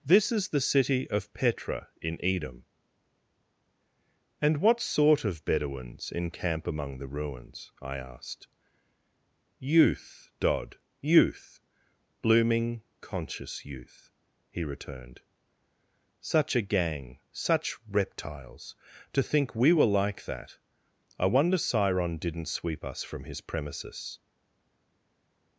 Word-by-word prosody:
"This 195 - +6
is 205 -5 0
the 145 - +1
city 130 0 +3
of 105 -2 -2
Petra - - -1
in 80 0 -4
Edom." 80 -10 -1 1.8
"And 150 0 +3
what 230 +2 +6
sort 150 - +4
of 85 -7 -3
Bedouins 65 -4 -3
encamp 85 -1 -3
among 70 -3 -4
the 70 -1 -8
ruins?" 70 -3 -7
I 70 0 -5
asked. 65 -2 -10 1.1
"Youth, 155 +5 +3
Dodd, - - 0 0.2
youth; 160 +4 +4 0.6
blooming, 115 0 +3 0.2
conscious - - -6
youth," 65 -3 -13 0.4
he 85 - -4
returned. 65 -4 -9 1.0
"Such 155 -4 +1
a 120 - +4
gang, 80 - -2
such - - 0
reptiles! 75 - -4 0.3
to 135 - +2
think 145 -3 +1
we 130 +9 +6
were 110 -11 +5
like 100 0 -2
that! 60 0 -8 0.6
I - - +1
wonder 145 - +4
Siron 95 - +1
didn't 85 -1 -4
sweep 80 -2 -4
us - - -5
from - - -9
his - - -7
premises." 75 -3 -7
90 Hz, 110 wpm, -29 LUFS, -, 1.8 s, This